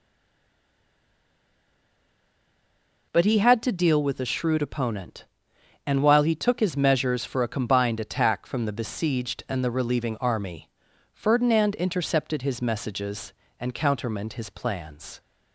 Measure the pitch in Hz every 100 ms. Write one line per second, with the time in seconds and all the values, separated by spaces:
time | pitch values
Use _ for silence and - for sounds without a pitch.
0 | _ _ _ _ _ _ _ _ _ _
1 | _ _ _ _ _ _ _ _ _ _
2 | _ _ _ _ _ _ _ _ _ _
3 | _ 170 180 220 220 247 254 180 175 151
4 | 143 135 127 - 165 156 143 - 127 104
5 | 78 - - _ _ _ _ _ - 139
6 | 147 147 151 160 - 247 202 139 139 135
7 | 127 123 - 135 120 135 123 131 120 113
8 | 107 - 120 104 - 127 110 104 113 -
9 | 160 127 123 - - 131 127 123 120 123
10 | 113 110 127 110 98 82 - _ _ _
11 | _ _ 214 233 240 220 208 - 180 180
12 | - 160 - 147 135 127 123 110 113 98
13 | 101 104 - _ _ _ 123 - 151 139
14 | 120 104 107 - 110 - 120 95 78 73
15 | - - _ _ _